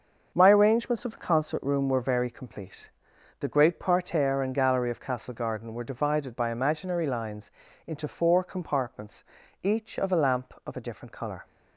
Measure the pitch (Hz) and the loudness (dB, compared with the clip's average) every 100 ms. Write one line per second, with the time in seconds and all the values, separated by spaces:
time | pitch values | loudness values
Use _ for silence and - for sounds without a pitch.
0 | _ _ _ 170 190 208 208 226 - 233 | _ _ _ 6 8 8 6 4 0 -4
1 | 233 - - 160 151 - 139 139 135 131 | -4 -8 0 0 0 -4 0 0 2 0
2 | 123 123 123 - 123 - 95 - - _ | 0 0 -2 -6 -12 -10 -12 -14 -18 _
3 | _ _ - _ 135 147 160 - - 180 | _ _ -20 _ 0 4 4 4 0 0
4 | - 165 139 135 131 131 131 127 120 117 | 2 0 0 0 0 2 2 2 0 -4
5 | - 123 - 117 117 110 113 113 120 127 | -4 -6 -6 -4 -4 -4 -6 -8 -8 -2
6 | 147 151 143 - 117 117 135 160 185 175 | 0 0 -2 -4 -2 0 0 -2 -2 -2
7 | 156 120 110 107 - _ - - - 151 | 0 -2 -4 -8 -12 _ -20 -20 -10 -6
8 | 147 - 170 175 180 185 170 143 123 - | -6 0 4 4 2 -8 -2 -2 -2 -8
9 | 104 - _ - - _ 196 220 - - | -8 -10 _ -20 -20 _ -2 -2 -4 -4
10 | 185 180 139 127 127 - - 127 120 107 | 0 2 2 0 -4 -14 -10 -8 -8 -10
11 | 123 - 113 90 - _ _ | -14 -8 -8 -8 -12 _ _